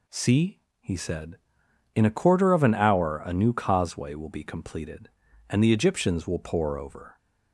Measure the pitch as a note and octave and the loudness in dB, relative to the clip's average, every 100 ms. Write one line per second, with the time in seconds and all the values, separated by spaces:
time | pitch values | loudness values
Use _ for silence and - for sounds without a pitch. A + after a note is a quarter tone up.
0 | _ - - C3 F3+ - _ _ - F#2 | _ -4 2 2 2 -6 _ _ -8 -8
1 | - E2 D#2 - _ _ _ _ _ - | -6 -10 -10 -18 _ _ _ _ _ 0
2 | A2 - F3 F3+ F#3+ F3 C3+ G#2+ G#2+ F#2+ | 2 4 2 4 4 4 4 4 4 4
3 | E2 D2+ F2+ F2+ A2+ A#2 - F#2 F2 - | 0 -4 -4 0 2 0 0 0 0 -6
4 | C#2+ D2 D#2 D2+ D2+ E2+ - E2 D2+ C#2+ | -10 -10 -12 -12 -12 -12 -10 -10 -10 -14
5 | - _ _ - _ G2+ A2+ A2 F#3 F#3 | -20 _ _ -20 _ 2 4 4 2 0
6 | - E2 D#2 E2+ - F2 D2+ C#2+ C#2 - | -2 -2 -4 -6 -4 -2 -2 -4 -10 -16
7 | - _ _ _ _ | -20 _ _ _ _